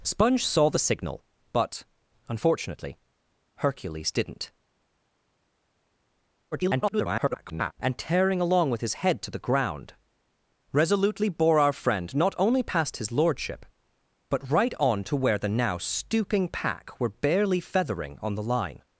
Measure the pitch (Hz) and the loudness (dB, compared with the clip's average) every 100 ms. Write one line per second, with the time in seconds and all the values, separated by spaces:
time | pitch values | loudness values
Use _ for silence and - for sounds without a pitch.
0 | - - 226 254 - 165 151 156 - - | -8 2 4 4 2 2 4 2 0 -2
1 | 80 - _ _ _ 120 110 - - _ | -4 -8 _ _ _ -2 -2 -4 -16 _
2 | _ _ - 117 165 165 - 78 71 - | _ _ -10 0 2 2 -2 -8 -10 -12
3 | _ _ _ _ _ - 143 - 90 80 | _ _ _ _ _ -2 -2 -2 -8 -6
4 | 80 - 110 - - _ _ _ _ _ | -4 -2 -4 -8 -14 _ _ _ _ _
5 | _ _ _ _ _ _ _ _ _ _ | _ _ _ _ _ _ _ _ _ _
6 | _ _ _ _ _ 151 185 131 208 220 | _ _ _ _ _ -2 0 2 0 0
7 | 87 104 - - - - 92 - 127 131 | -2 0 -2 -4 -8 -6 -6 -4 -4 -4
8 | - 175 190 185 175 180 151 117 113 - | -2 2 2 0 2 2 2 0 -4 -2
9 | 190 131 - 92 - 135 113 76 60 - | 0 0 -4 -6 0 0 0 -6 -12 -20
10 | _ _ _ _ _ _ _ 139 165 196 | _ _ _ _ _ _ _ 0 2 2
11 | 202 202 214 165 160 156 143 139 127 101 | 2 2 -2 2 4 6 4 2 0 0
12 | 87 139 180 - 202 262 247 180 151 - | 0 2 0 2 2 2 0 0 -2 -4
13 | 107 120 165 143 - 67 - _ _ _ | -2 2 2 0 -6 -10 -14 _ _ _
14 | _ _ _ 131 131 160 240 - 135 107 | _ _ _ -4 2 2 2 2 2 2
15 | 196 143 127 104 101 113 117 90 - - | 0 0 2 2 0 0 0 -2 -6 -8
16 | - 220 208 202 180 - - - - - | -2 -2 0 0 0 -2 -4 -6 -12 -4
17 | 120 - 143 185 208 185 - 185 151 85 | -4 0 0 2 2 0 0 -2 0 -4
18 | 73 71 107 104 107 123 90 62 _ | -6 -6 -4 -4 -2 -2 -2 -8 _